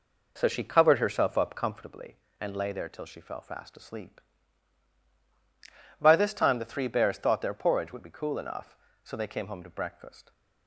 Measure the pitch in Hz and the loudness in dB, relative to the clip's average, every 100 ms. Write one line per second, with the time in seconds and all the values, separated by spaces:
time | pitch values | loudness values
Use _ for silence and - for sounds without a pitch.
0 | _ _ _ - 117 - 104 165 160 127 | _ _ _ -2 -2 0 2 4 6 4
1 | 110 - 98 - 90 - 110 104 - - | 2 0 0 2 -2 -2 -6 -6 -16 -14
2 | - - _ _ 104 98 101 95 85 - | -16 -16 _ _ -8 -4 -4 -4 -8 -10
3 | 82 85 - 65 - - - - - 113 | -14 -14 -12 -14 -10 -14 -14 -20 -14 -14
4 | 87 - _ _ _ _ _ _ _ _ | -14 -20 _ _ _ _ _ _ _ _
5 | _ _ _ _ _ _ - - - - | _ _ _ _ _ _ -20 -20 -20 4
6 | 151 165 202 - 156 123 113 - 127 120 | 6 6 4 2 0 0 -4 -4 -2 2
7 | 107 98 131 110 101 104 175 120 85 123 | 0 0 0 0 -2 4 6 6 0 -10
8 | 85 - 151 123 73 - - _ _ _ | -14 -6 -4 -4 -4 -8 -12 _ _ _
9 | - 113 107 117 98 92 85 - 87 - | -10 -6 -4 -4 -6 -8 -10 -6 -8 -8
10 | - - _ _ _ _ | -18 -20 _ _ _ _